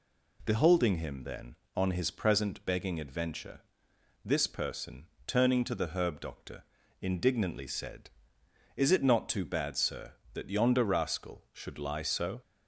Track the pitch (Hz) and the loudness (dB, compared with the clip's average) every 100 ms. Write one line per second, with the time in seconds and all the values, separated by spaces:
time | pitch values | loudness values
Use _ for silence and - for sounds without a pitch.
0 | _ _ _ _ - 113 160 175 113 85 | _ _ _ _ -2 4 6 6 6 2
1 | 80 69 65 57 58 62 _ - 95 90 | -2 -6 -8 -8 -10 -16 _ 0 0 0
2 | 87 - 110 104 104 90 - 92 95 82 | -4 0 2 2 0 -4 -2 0 0 -4
3 | 71 71 85 78 - - _ _ _ _ | -4 -4 -4 -6 -12 -16 _ _ _ _
4 | _ _ 98 151 - - 71 - - 62 | _ _ -2 0 0 -2 -4 -4 -12 -14
5 | 73 _ - 123 127 127 120 101 85 90 | -18 _ -2 4 4 4 0 -2 -2 0
6 | 87 76 71 - - - _ _ _ _ | 0 0 -10 -10 -14 -16 _ _ _ _
7 | 95 90 123 123 92 60 67 - 62 55 | -2 2 2 2 -2 -4 -8 -8 -8 -12
8 | - _ _ _ _ _ _ - 139 175 | -20 _ _ _ _ _ _ -2 2 4
9 | 135 117 - 101 90 85 73 69 - 64 | 6 4 2 -4 -2 -2 -2 -2 -4 -4
10 | 55 - - 101 - 98 120 127 107 87 | -12 -16 -10 -8 -2 2 4 4 4 2
11 | 78 - - - _ - - 71 71 78 | 0 -4 -8 -16 _ -12 -12 -6 -4 -4
12 | 78 - 87 117 _ _ | -4 -2 -2 -4 _ _